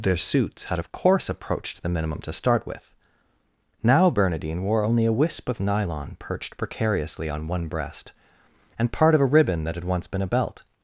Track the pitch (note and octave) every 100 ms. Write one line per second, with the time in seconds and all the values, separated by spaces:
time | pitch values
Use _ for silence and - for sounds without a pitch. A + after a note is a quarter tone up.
0 | G2 F2 - C#3 G2+ - - E2+ - -
1 | - - - F#2 - F#3 - - F2 E2+
2 | D#2+ D2+ - - B2+ A#2+ - - _ _
3 | _ _ _ _ _ _ _ _ A2 C#3
4 | F3+ G#2+ F#2 D#2+ D#2+ E2+ F#2+ A2 G#2+ A#2
5 | A2+ A2+ D#3+ - - B2 G2+ G#2 F#2+ D2+
6 | C#2+ E2+ - F2+ - - A2 - A2 F#2+
7 | D2+ - D#2+ D2+ D#2+ F2 D#2+ D#2+ C#2+ -
8 | - _ _ _ _ _ _ - A#2 -
9 | D#3 D#3 C3+ D3+ B2+ E2 D#2 E2 F2+ F2+
10 | - F#2+ F#2+ B2 G2+ - _ _